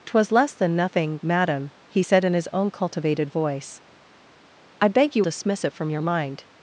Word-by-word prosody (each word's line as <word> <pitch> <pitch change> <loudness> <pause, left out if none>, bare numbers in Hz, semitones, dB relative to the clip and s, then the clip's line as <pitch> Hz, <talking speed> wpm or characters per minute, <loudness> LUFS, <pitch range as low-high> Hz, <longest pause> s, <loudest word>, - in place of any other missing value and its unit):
"'Twas 220 -3 +2
less 250 +6 +4
than 180 -4 0
nothing, 175 -3 0
madam," 160 -5 0 0.2
he 190 -3 +1
said 185 +1 +4
in 180 - +2
his 175 -1 -1
own 195 +2 0
cultivated 160 -6 -2
voice. 145 -3 -4 1.0
"I 210 - +7
beg 265 +7 +3
you 210 -3 +4
dismiss 200 +3 -1
it - - 0
from 160 -1 -5
your 150 0 -3
mind." 160 -5 -3
175 Hz, 180 wpm, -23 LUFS, 155-195 Hz, 1.0 s, I